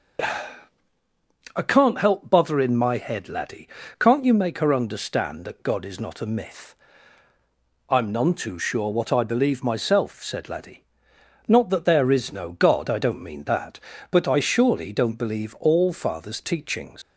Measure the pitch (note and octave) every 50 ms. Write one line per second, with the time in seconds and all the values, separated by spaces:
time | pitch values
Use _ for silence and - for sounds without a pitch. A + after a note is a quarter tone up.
0 | _ _ _ - - - - - - - - - - _ _ _ _ _ _ _
1 | _ _ _ _ _ _ _ _ _ - - F3 - - - C#4 C#4 B3 F#3+ -
2 | - G#3 G3 - - - - F3 D#3+ - D3+ C#3+ C3 B2 A#2+ A#2+ B2 B2 A#2+ A#2
3 | - - A#2 G2+ F2+ - F2 E2+ D2 - - - - _ - - - - - _
4 | - A3+ C4 D4 C4 B3+ A#3 G#3 F#3 F3 C#3+ - D#3+ D3 C#3 B2+ A#2+ G#2 G#2+ G2+
5 | - - - B2+ F#2+ D2 D#2 E2 F2 G#2+ G#2 _ _ B2+ A2 G2 F2 G2 F#2+ F#2+
6 | A2 F#2 - - A#2 G#2+ A2 G#2+ - - - - - - - _ _ _ _ -
7 | _ - _ _ _ _ _ _ _ _ _ _ _ _ _ _ _ _ C3+ B2+
8 | A#2 G#2 G#2 A#2 B2+ E3+ F3 - - A2+ F2+ F2 - - - A2+ G#2 G#2+ G#2 A2+
9 | A2+ - C#3+ B2 A#2 G#2+ A#2 B2 C#3 C#3+ C#3 B2+ B2+ B2 A2+ A2 - - G3 G3+
10 | A#2 - - - - - - F2 D#2+ - E2+ D#2+ - - - - _ _ _ _
11 | _ _ _ _ _ _ _ _ _ - G#3+ B3 A#3 F3+ F#3+ E3+ - F3 E3 D3+
12 | C3 B2+ C3+ C3 B2 - - G2 F2+ E2+ F2 _ F#3 E3+ A2 D2 D#2 - A#2 A2
13 | A#2+ B2 A#2 - F2+ - D2+ C#2+ D2 - A2+ - - - - - - - - -
14 | - _ - F3+ E3+ D3+ C3 D3 C3 - - - B3 B3+ D#3+ F2+ E2 F#2 G#2+ -
15 | B2+ A2+ A2+ A#2 A#2+ A2 A2 G#2+ G#2+ G#2+ - - - D#3 D#3 F3 F3+ F#3 D#3+ -
16 | - A2+ E2 D#2+ - G#2 A2+ - _ - E3+ D#3+ - - - F#2+ D2 - - -
17 | - _ _